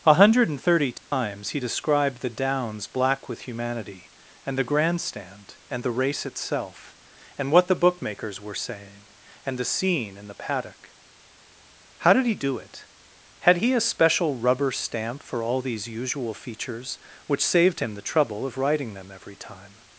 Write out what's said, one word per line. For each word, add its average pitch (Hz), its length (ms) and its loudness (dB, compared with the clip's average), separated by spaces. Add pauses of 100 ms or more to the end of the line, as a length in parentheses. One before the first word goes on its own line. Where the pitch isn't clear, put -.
A 151 120 8
hundred 214 340 6
and 143 100 -2
thirty 151 320 2
times 107 580 -4
he 151 100 -4
described 139 640 0
the 123 80 -2
downs 120 580 -2
black 131 400 0
with 117 140 -8
humanity, 117 720 -6 (340)
and 135 120 -2
the 135 60 2
grandstand, 135 960 -2 (120)
and 123 140 -4
the 120 80 0
race 131 340 -2
itself, - 720 -6 (420)
and 139 140 -2
what 180 160 6
the 175 80 4
bookmakers 120 640 0
were 104 140 -10
saying, 101 580 -12 (340)
and 131 120 -2
the 123 80 -2
scene 131 500 -2
in 104 120 -14
the 101 60 -12
paddock. - 600 -6 (1040)
How 180 160 6
did 247 120 4
he 220 100 2
do 131 220 -2
it? - 280 -14 (540)
Had 180 180 6
he 240 160 2
a 226 80 4
special 160 540 2
rubber 127 360 2
stamp 117 500 -6
for 117 220 -4
all 123 160 0
these 117 260 -4
usual 117 480 -4
features, 120 640 -10 (300)
which 143 160 0
saved 175 380 4
him 107 140 -4
the 101 60 -10
trouble 120 440 0
of 127 100 -6
writing 135 380 -2
them 95 180 -14
every 98 240 -14
time? 101 440 -16 (180)